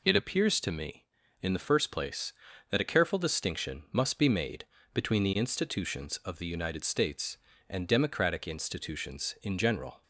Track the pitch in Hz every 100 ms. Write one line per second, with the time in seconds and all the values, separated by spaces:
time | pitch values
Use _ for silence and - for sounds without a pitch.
0 | 98 98 - 185 214 - - 80 76 -
1 | _ _ _ _ 95 92 - 147 - -
2 | 71 - - _ - - _ 101 - -
3 | 165 196 170 - 95 82 - 67 - 117
4 | 131 - 147 98 71 - - _ _ -
5 | - 107 98 95 117 - 160 - 87 -
6 | 73 - - 85 85 85 82 80 - -
7 | 92 71 - - _ _ _ 95 90 117
8 | 147 - 90 82 - 80 - 80 - 76
9 | - 67 - - 107 92 113 98 67 -